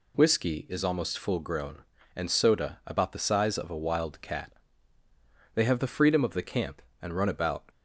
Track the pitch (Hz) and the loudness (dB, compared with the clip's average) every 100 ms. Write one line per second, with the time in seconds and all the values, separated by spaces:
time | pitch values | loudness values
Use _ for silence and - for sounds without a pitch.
0 | _ - 156 - - 101 - 92 92 90 | _ 4 4 4 -2 -6 -6 -2 -2 -2
1 | 85 - - 90 76 80 73 - - _ | -4 -4 -2 -2 -2 -4 -6 -10 -20 _
2 | _ - 90 - 117 107 71 - - - | _ -8 0 4 4 4 0 -6 -4 -2
3 | 90 - - 101 107 104 85 80 80 82 | -2 -2 0 2 2 -2 -6 -4 -2 -2
4 | 80 - - 78 76 - _ _ _ _ | -2 -8 -8 -8 -8 -20 _ _ _ _
5 | _ _ _ _ _ - 113 123 - - | _ _ _ _ _ 0 2 2 -2 4
6 | 151 151 120 90 - 127 78 - - _ | 4 4 2 -2 -4 -4 -4 -8 -20 _
7 | 87 87 98 - 82 76 - _ | -6 0 0 0 -2 -2 -10 _